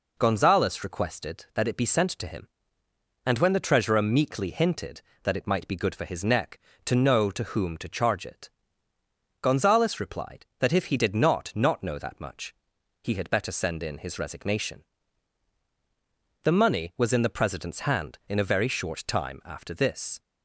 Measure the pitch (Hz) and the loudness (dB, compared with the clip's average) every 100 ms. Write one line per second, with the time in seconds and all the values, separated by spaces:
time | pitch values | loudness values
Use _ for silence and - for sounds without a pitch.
0 | _ _ 117 110 156 190 104 - 98 - | _ _ 2 4 4 4 2 -2 -8 -4
1 | 87 - 78 - - - 107 - 117 - | -4 -4 -10 -10 -8 -2 -2 0 0 0
2 | 185 - 87 - - _ _ _ _ _ | 0 -4 -8 -10 -14 _ _ _ _ _
3 | _ _ - 120 180 190 - 135 110 110 | _ _ -2 2 2 2 4 2 4 2
4 | 104 123 151 - 95 - 175 170 - - | 4 2 2 -4 -6 0 0 0 -8 -14
5 | _ _ - 92 - 98 - 92 98 - | _ _ -4 -2 -2 -2 -2 -2 -2 -2
6 | 85 87 101 120 - - _ _ - 123 | -8 -2 2 2 0 -16 _ _ 0 2
7 | 135 120 104 - 104 110 90 82 85 - | 4 4 2 -2 -4 -2 -2 -4 -10 -2
8 | 120 98 - - - _ _ _ _ _ | 0 0 -8 -16 -20 _ _ _ _ _
9 | _ _ _ _ 135 135 190 233 226 - | _ _ _ _ 0 4 4 4 2 -2
10 | 98 - - - - _ 127 175 - 131 | -8 -6 -10 -14 -20 _ 2 2 2 0
11 | 113 104 151 92 - 107 135 - 92 73 | 2 4 2 2 -2 0 0 2 -4 -6
12 | 73 - 73 - - _ _ _ _ _ | -8 -10 -14 -12 -16 _ _ _ _ _
13 | - 95 87 110 - - 90 80 80 73 | -4 -4 -2 -2 -2 -4 -4 -4 -6 -8
14 | 90 - 76 - 101 104 - - _ _ | -10 -6 -8 -6 -2 -2 -4 -10 _ _
15 | _ _ _ _ _ _ _ _ _ _ | _ _ _ _ _ _ _ _ _ _
16 | _ _ _ _ - 180 220 101 85 - | _ _ _ _ 2 4 4 0 -4 -2
17 | 117 120 117 - 110 90 85 - - 113 | 2 2 0 0 -2 0 -8 -6 -2 -2
18 | 71 - _ 104 98 98 123 - 85 80 | -4 -14 _ -2 2 2 0 -2 -4 -6
19 | - 101 67 67 - 80 - 82 131 - | -4 -4 -4 -10 -14 -14 -10 -2 -2 -2
20 | - - _ _ | -12 -14 _ _